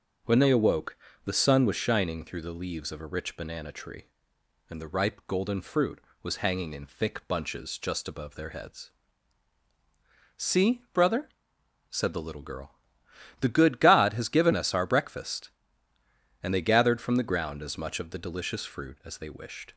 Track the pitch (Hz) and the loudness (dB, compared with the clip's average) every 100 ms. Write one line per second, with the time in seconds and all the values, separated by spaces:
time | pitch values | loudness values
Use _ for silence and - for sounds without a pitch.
0 | _ _ - 117 139 127 104 80 - - | _ _ 2 4 6 6 4 2 -4 -14
1 | - _ - - - 135 120 - - 110 | -20 _ -6 0 4 6 4 2 0 2
2 | 87 82 82 90 82 85 90 82 - - | 0 -4 -8 -8 -6 -6 -6 -6 -8 -10
3 | 76 90 - - 80 82 76 - - - | -6 -6 -6 -8 -8 -6 -8 -12 -14 -14
4 | _ _ _ _ _ _ _ 82 80 92 | _ _ _ _ _ _ _ -10 -4 0
5 | 104 - - 95 95 98 - 151 135 - | 0 -2 -4 -2 -2 -4 -2 0 0 -4
6 | _ _ 90 - 98 92 82 73 71 _ | _ _ -8 -2 -2 -2 -4 -8 -12 _
7 | 107 - _ 87 78 - - - - 82 | -4 -4 _ -4 -4 -10 -10 -8 -6 -6
8 | - 80 76 - 78 76 52 - - _ | -6 -10 -12 -10 -10 -10 -12 -16 -20 _
9 | _ _ _ _ _ _ _ _ _ _ | _ _ _ _ _ _ _ _ _ _
10 | _ _ _ _ - 185 202 247 _ - | _ _ _ _ 0 4 4 2 _ 2
11 | 180 233 302 _ _ _ _ _ _ - | 4 2 -4 _ _ _ _ _ _ -4
12 | 98 82 80 73 71 65 71 _ _ _ | -2 -2 -6 -10 -10 -12 -12 _ _ _
13 | _ - - _ 131 135 160 127 160 180 | _ -20 -20 _ 0 4 4 6 6 8
14 | 104 113 113 151 170 101 - 92 92 127 | 4 0 0 4 4 2 0 -2 2 0
15 | - - - - - _ _ _ _ _ | 0 -12 -10 -10 -12 _ _ _ _ _
16 | _ _ _ _ 95 95 85 110 120 117 | _ _ _ _ -2 0 4 6 6 2
17 | - 123 104 87 78 73 73 - 80 - | 0 0 2 -2 -2 -6 -8 -6 -6 -6
18 | 85 87 87 87 - 110 - - 67 67 | -6 -8 -6 -6 -6 -6 -8 -10 -12 -12
19 | - - 78 71 - - - | -14 -12 -12 -12 -14 -14 -16